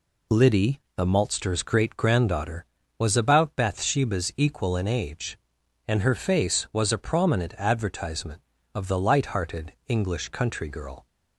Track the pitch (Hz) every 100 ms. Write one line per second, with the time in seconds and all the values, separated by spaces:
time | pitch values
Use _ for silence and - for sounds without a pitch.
0 | _ _ _ 107 127 104 107 139 _ -
1 | 92 98 104 - 95 87 - 113 110 -
2 | 113 120 117 78 80 82 - _ _ _
3 | 113 107 113 151 160 - 113 - - 139
4 | 127 95 90 - 147 - 95 90 95 123
5 | 76 76 - - _ _ _ _ - 107
6 | 117 123 - 185 92 - - 107 107 113
7 | - 165 185 104 82 - 101 120 104 -
8 | 85 85 87 78 _ _ _ 104 92 92
9 | 98 143 - 101 85 85 80 _ - 117
10 | 95 85 - - 123 - 78 76 69 65
11 | _ _ _